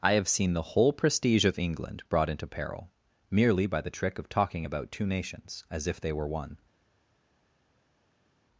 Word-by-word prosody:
I 100 - +6
have 105 -3 +3
seen 95 -3 +3
the 80 -1 -4
whole 145 - +6
prestige 140 -8 +4
of 95 - +3
England 85 -2 -5
brought 80 -2 +3
into 75 - -6
peril, - - -8 0.4
merely 105 -2 +4
by 80 -6 -2
the - - -8
trick - - -3
of - - -10
talking 90 -5 0
about 70 - -6
two 105 - -4
nations 95 -2 -5
as - - -5
if - - -3
they 80 - -3
were 75 -1 -3
one. 75 -2 -7
95 Hz, 175 wpm, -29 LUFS, 80-105 Hz, 0.4 s, I